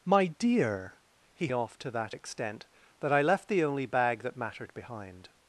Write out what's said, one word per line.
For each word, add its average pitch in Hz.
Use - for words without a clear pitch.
"My 196
dear, 156
he 170
off 120
to 139
that 110
extent -
that 143
I 143
left 185
the 185
only 139
bag 120
that 123
mattered 113
behind." 98